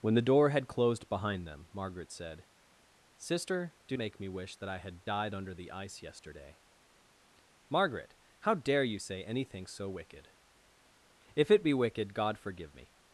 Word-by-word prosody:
When 110 +1 +4
the 120 - +8
door 140 +4 +8
had 140 -2 +2
closed 120 -2 +2
behind 100 -3 -2
them, 75 +2 -15
Margaret 95 -5 -8
said 85 +1 -11 0.7
"Sister, 175 0 -2
do 130 - -2
make 110 -4 -5
me 100 - -7
wish 95 0 -8
that 100 - -10
I 95 -1 -5
had 90 -1 -14
died 105 +1 -2
under 95 -1 -8
the 90 0 -13
ice 95 +2 -10
yesterday." - - -16 1.1
"Margaret, - - +1 0.3
how 220 +2 +4
dare 140 - +3
you 105 -5 -2
say 95 -1 -7
anything 110 -5 -5
so 100 -1 -8
wicked?" 95 - -12 1.0
"If 150 +6 +4
it 210 0 +10
be 150 - +5
wicked, 110 -5 +1
God 110 0 0
forgive 85 -8 -10
me! 65 -2 -21
100 Hz, 170 wpm, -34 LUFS, 95-130 Hz, 1.1 s, it